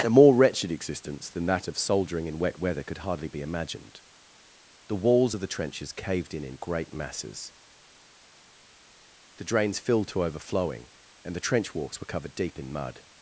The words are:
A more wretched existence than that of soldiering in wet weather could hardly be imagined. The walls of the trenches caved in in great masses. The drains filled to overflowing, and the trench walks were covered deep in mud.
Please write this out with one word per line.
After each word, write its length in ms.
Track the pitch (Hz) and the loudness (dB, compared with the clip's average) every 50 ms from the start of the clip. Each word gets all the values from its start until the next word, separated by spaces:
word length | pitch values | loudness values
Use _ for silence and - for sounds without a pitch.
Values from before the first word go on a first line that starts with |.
| - | 0
A 60 | 113 | 8
more 240 | 113 131 147 143 127 | 10 12 12 12 12
wretched 380 | 120 131 123 - - - 87 | 8 6 6 4 0 -4 -4
existence 580 | 82 73 - - 76 - - 73 73 71 - - | -4 -6 -6 -8 -10 -8 -8 -10 -10 -10 -12 -10
than 160 | - 87 85 | -6 -4 0
that 220 | 87 92 90 - | 0 0 0 -2
of 100 | - - | -6 -6
soldiering 480 | - - - 104 98 95 78 85 82 82 | -6 -2 0 2 0 0 0 -4 -4 -4
in 140 | 80 78 80 | -4 -4 -2
wet 200 | 87 87 - 76 | -2 -2 -2 -2
weather 220 | 90 90 82 71 | -2 -2 -2 -4
could 180 | 69 - 80 - | -6 -8 -10 -8
hardly 280 | - 98 90 76 76 | -4 -4 -4 -4 -6
be 160 | 76 - 73 71 | -8 -8 -8 -6
imagined. 580 | 76 85 85 82 80 - - - 101 - - - - - - - - - - - - - - - - - - - | -6 -4 -6 -6 -8 -10 -14 -14 -18 -20 -20 -20 -20 -20 -20 -20 -20 -20 -20 -20 -20 -20 -20 -20 -20 -20 -20 -8
The 80 | - 110 | -6 -4
walls 400 | 95 92 120 123 120 127 120 104 | 0 4 4 6 6 4 2 0
of 80 | 98 | -4
the 120 | 95 92 - | -6 -6 -4
trenches 380 | - 85 73 - - 73 71 | -4 -4 -6 -6 -10 -12 -12
caved 420 | - - - 95 95 90 80 - - | -12 -10 -4 -2 -2 -2 -2 -4 -8
in 80 | 78 | -8
in 140 | 73 65 65 | -8 -8 -10
great 380 | - - - 85 82 80 - 73 | -10 -8 -4 -4 -4 -4 -6 -8
masses. 580 | 76 73 65 - - - 53 50 - - - - - - - - - - - - - - - - - - - - - - - - - - - - - - - - - - - - - - - - | -10 -10 -8 -10 -10 -12 -12 -12 -14 -16 -16 -18 -20 -20 -20 -20 -20 -20 -20 -20 -20 -20 -20 -20 -20 -20 -20 -20 -20 -20 -20 -20 -20 -20 -20 -20 -20 -20 -20 -20 -20 -20 -20 -20 -20 -20 -20 -16
The 80 | - 98 | -14 -6
drains 340 | - 110 110 107 104 95 - | 0 2 2 2 2 -2 -2
filled 300 | - - 120 110 101 - | 2 2 2 2 2 0
to 160 | - 98 87 | 0 0 0
overflowing, 600 | 85 73 78 - - - 95 90 80 65 57 58 - - - - - - - - | 0 -2 -6 -10 -2 0 0 0 0 -4 -8 -12 -18 -20 -20 -20 -20 -20 -16 -10
and 100 | 87 87 | -8 -6
the 120 | 90 - | -4 -2
trench 280 | - 131 117 98 - - | 0 0 0 0 -2 -6
walks 280 | 82 71 65 - - | -6 -6 -6 -8 -10
were 100 | - - | -10 -6
covered 240 | - 80 69 73 - | -6 -6 -6 -6 -4
deep 240 | - 95 82 - - | -4 -4 -4 -4 -8
in 140 | 69 65 71 | -10 -8 -8
mud. 320 | 73 69 62 58 - - - - - | -6 -6 -8 -10 -14 -20 -20 -20 -20